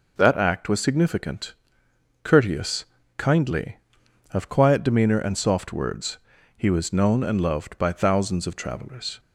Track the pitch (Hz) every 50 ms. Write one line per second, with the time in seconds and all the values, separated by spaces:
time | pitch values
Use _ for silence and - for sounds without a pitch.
0 | _ _ _ - 92 117 - - 98 90 90 - - - 104 101 - 139 135 151
1 | 170 165 - 92 - - 67 - - - - _ _ _ _ _ _ _ _ _
2 | _ _ _ _ _ - 165 151 117 101 80 73 85 - - - - _ _ _
3 | _ _ _ - - 135 147 165 143 127 - 76 - - - _ _ _ _ _
4 | _ _ _ _ _ _ - 98 - _ - - 135 139 143 131 - 127 117 117
5 | 110 107 107 110 - 98 95 - - 107 95 90 - - - 78 67 58 - -
6 | - - - - _ _ _ _ _ _ _ _ - 104 90 82 80 - - 92
7 | 101 104 110 127 131 - 110 98 87 85 76 76 - - - _ 90 87 85 -
8 | - 98 95 98 98 101 92 87 - 87 85 - - - 62 - - - - 123
9 | - - - - _ _